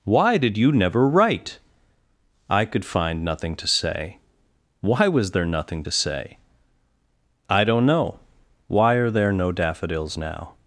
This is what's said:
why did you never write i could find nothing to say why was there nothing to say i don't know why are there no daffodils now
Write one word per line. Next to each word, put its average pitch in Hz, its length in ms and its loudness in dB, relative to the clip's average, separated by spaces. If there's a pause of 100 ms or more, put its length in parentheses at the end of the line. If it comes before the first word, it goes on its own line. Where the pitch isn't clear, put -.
why 185 340 2
did 120 200 0
you 123 140 2
never 117 360 2
write 170 520 0 (880)
i 104 160 2
could 107 200 -4
find 82 380 -2
nothing 82 340 -4
to - 100 -8
say 80 500 -4 (640)
why 123 280 2
was 113 240 2
there 87 140 0
nothing 80 360 -4
to - 100 -8
say - 460 -6 (1120)
i 101 140 4
don't 117 220 2
know 156 340 0 (480)
why 113 280 2
are 120 140 0
there 104 220 2
no 90 200 0
daffodils 82 680 -4
now 80 380 -10 (120)